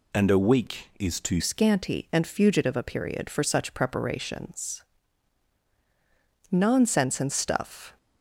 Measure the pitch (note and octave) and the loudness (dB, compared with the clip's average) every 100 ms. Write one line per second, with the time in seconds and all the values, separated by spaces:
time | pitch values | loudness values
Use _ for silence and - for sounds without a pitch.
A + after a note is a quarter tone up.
0 | _ G#2 G2 G2 G2 C3 G2+ - - _ | _ 2 4 4 6 4 2 -12 -16 _
1 | F#2+ - - F2 - - A3 G3+ - F2+ | -4 -4 -2 -2 -2 2 2 2 -2 -8
2 | - E3 E3 - G3+ E3 C3 B2+ - - | -2 -2 -2 2 4 4 0 -2 -4 -6
3 | - - - - D3 - - - B2+ A2+ | -6 -6 -6 -4 0 -2 -2 -4 -4 -2
4 | A#2+ - - - - - - - _ _ | -4 -6 -8 -10 -12 -12 -12 -12 _ _
5 | _ _ _ _ _ _ _ _ _ _ | _ _ _ _ _ _ _ _ _ _
6 | _ _ _ _ _ F3+ G#3 C4 A#3+ D3+ | _ _ _ _ _ 2 4 4 4 4
7 | C3 - C#3 - - - - - - _ | 0 -2 -4 -4 -2 -4 -4 -14 -20 _
8 | _ _ | _ _